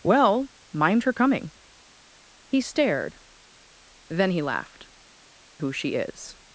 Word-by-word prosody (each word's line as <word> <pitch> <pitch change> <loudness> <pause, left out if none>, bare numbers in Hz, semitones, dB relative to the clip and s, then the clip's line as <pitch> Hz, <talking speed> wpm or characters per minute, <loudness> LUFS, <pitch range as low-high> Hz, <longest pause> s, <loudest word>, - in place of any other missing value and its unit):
"Well, 260 0 +5 0.2
mind 180 +10 +3
her 255 - +2
coming." 255 +3 +2 0.9
He 270 -1 +1
stared 300 - 0 0.9
then 185 +3 +2
he 165 -3 -1
laughed. 140 -2 -5 0.7
"Who 135 - -4
she - - -3
is." - - -6
230 Hz, 110 wpm, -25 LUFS, 165-265 Hz, 0.9 s, Well